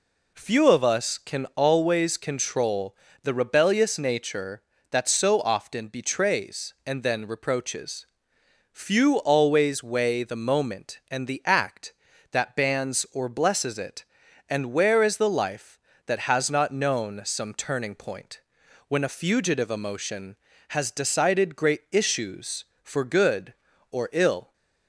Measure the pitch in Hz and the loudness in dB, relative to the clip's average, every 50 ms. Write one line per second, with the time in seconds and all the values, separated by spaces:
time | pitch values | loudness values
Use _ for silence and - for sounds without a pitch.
0 | _ _ _ _ _ _ _ - - - 214 277 311 285 190 143 127 120 113 117 | _ _ _ _ _ _ _ -16 -4 2 4 6 8 8 8 8 6 2 2 2
1 | - - - - _ - - 135 131 - _ - 143 151 160 165 160 170 175 170 | -2 -4 -6 -8 _ -6 -6 -6 -6 -6 _ 2 4 6 6 4 4 2 2 2
2 | 165 165 - - - 156 143 131 - - - 135 120 110 104 98 95 98 _ _ | 2 0 -2 -6 -6 -8 -4 -4 -6 -4 0 0 0 0 0 -2 -4 -8 _ _
3 | _ _ _ _ _ 139 123 123 123 110 - 147 160 190 202 214 220 208 - - | _ _ _ _ _ -4 -2 -2 -2 2 4 4 4 4 4 2 2 0 0 -2
4 | 143 131 120 117 - - - 104 95 95 101 107 _ _ _ _ _ _ - 127 | -2 -2 -2 -2 -4 -6 -8 -6 -6 -8 -10 -12 _ _ _ _ _ _ -2 0
5 | - - - - - 196 214 202 - 110 113 104 - - - 120 110 107 - 120 | 2 2 0 2 4 4 2 2 2 0 0 0 -2 -6 -10 -10 -10 -8 -12 -8
6 | 110 - - - 190 208 180 113 - - - - - - _ _ _ 135 135 135 | -6 -6 -2 0 0 0 0 -2 -4 -8 -10 -10 -12 -12 _ _ _ -8 -8 -2
7 | 120 123 117 110 110 104 113 - - 143 131 123 - - - 76 69 - - - | -2 -2 -2 -2 -4 -8 -10 -6 -2 -2 -2 -2 -2 -6 -8 -8 -10 -12 -14 -14
8 | - _ _ _ _ _ _ _ _ _ _ _ _ _ _ - - - 196 226 | -16 _ _ _ _ _ _ _ _ _ _ _ _ _ _ -16 -4 0 2 4
9 | 269 294 277 220 - 143 147 151 151 147 147 151 147 143 139 139 - 117 120 123 | 4 4 4 2 2 4 4 6 6 6 4 4 2 2 0 -6 -8 -4 -2 0
10 | 120 120 120 120 123 113 120 113 113 120 135 151 143 120 98 98 - - - - | 0 2 0 -2 -4 -6 -6 -6 -2 0 0 0 0 -4 -8 -12 -14 -20 -20 -20
11 | _ _ 135 131 131 120 131 - _ - 190 170 101 95 _ - - - _ _ | _ _ -8 -8 -6 -6 -8 -6 _ 0 2 2 0 -4 _ -18 -20 -20 _ _
12 | _ _ _ _ _ _ - 127 120 - _ - 139 135 139 135 135 135 127 - | _ _ _ _ _ _ -2 -2 -2 0 _ 0 0 0 0 -2 -2 -2 -2 -4
13 | - - _ 139 127 123 117 131 156 190 202 - - 127 110 107 95 - _ - | -4 -4 _ -6 -6 -6 -2 0 0 2 2 0 -4 -4 -6 -8 -10 -10 _ -18
14 | - _ _ _ _ _ _ - _ _ 139 139 135 120 120 156 190 214 226 226 | -20 _ _ _ _ _ _ -20 _ _ -4 -4 -4 -2 2 2 4 4 6 4
15 | 220 214 196 - 214 208 190 139 104 95 98 113 - - - _ _ _ _ _ | 4 2 2 0 0 0 2 0 -2 -2 -4 -10 -18 -20 -20 _ _ _ _ _
16 | _ - 120 110 - - 127 127 135 - 143 147 147 - 135 135 139 143 135 120 | _ -4 -4 -4 2 2 2 2 2 0 0 0 0 0 -2 -2 0 0 0 0
17 | 110 104 101 101 101 - - - 113 107 104 - - - 139 123 117 104 101 - | -2 -4 -8 -10 -8 -8 -6 -6 -8 -8 -8 -10 -6 -4 -4 -4 -4 -8 -10 -12
18 | - 117 95 98 - _ - - _ _ _ _ _ _ - - _ _ 143 139 | -10 -10 -10 -10 -12 _ -20 -20 _ _ _ _ _ _ -20 -20 _ _ -2 -2
19 | 139 131 - - - 175 214 254 190 175 151 127 120 107 110 107 104 101 101 98 | -2 -2 -6 -4 -2 0 0 0 2 0 0 0 0 -4 -4 -6 -4 -6 -6 -6
20 | - - 107 98 95 95 98 _ _ _ _ _ _ _ - 151 139 117 _ - | -8 -8 -8 -10 -12 -14 -18 _ _ _ _ _ _ _ -4 -4 -4 -4 _ -4
21 | 139 - - 160 156 180 190 185 196 170 127 - 156 156 151 - _ _ - 202 | -4 -2 2 2 2 2 4 2 0 0 -2 0 2 2 2 0 _ _ 0 0
22 | 208 - - - 113 98 92 90 - - - - - _ _ _ _ - - 143 | 2 2 -2 -2 -4 -8 -8 -12 -10 -10 -10 -10 -12 _ _ _ _ -4 -4 -4
23 | 131 123 - 185 202 160 110 95 92 - _ _ _ _ _ _ _ _ - 127 | -2 2 2 4 4 4 2 -2 -6 -12 _ _ _ _ _ _ _ _ -6 -6
24 | 117 - - 165 185 156 104 90 - _ _ _ _ _ _ _ _ | -6 -2 0 2 2 4 2 0 -8 _ _ _ _ _ _ _ _